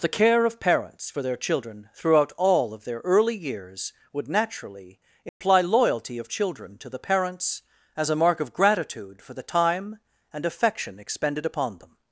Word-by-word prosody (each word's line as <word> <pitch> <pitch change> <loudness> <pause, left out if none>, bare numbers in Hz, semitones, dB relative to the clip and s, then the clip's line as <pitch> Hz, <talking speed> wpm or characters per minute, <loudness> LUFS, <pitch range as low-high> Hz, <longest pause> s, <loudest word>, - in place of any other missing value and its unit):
The 170 - -1
care 230 +2 +6
of 230 0 -1
parents 180 - 0
for 140 - -5
their 130 -1 -2
children 110 -6 -4
throughout 155 -3 +4
all 180 - +3
of 110 -1 -14
their 120 -1 -5
early 215 +6 +3
years 100 - -7 0.2
would 145 - -5
naturally 100 - -3 0.3
imply 190 -1 +4
loyalty 175 - +2
of 115 -1 -9
children 180 - -4
to 125 +1 -13
the 130 - -9
parents 185 -1 -1 0.3
as 155 0 -1
a 155 +1 +1
mark 170 0 +5
of 150 -5 -5
gratitude 170 - +1
for - - -16
the 130 - -9
time 175 +7 0 0.3
and 150 +2 -5
affection 170 - -1
expended 150 +8 -3
upon 125 - -3
them. - - -27
155 Hz, 175 wpm, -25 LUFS, 120-190 Hz, 0.3 s, care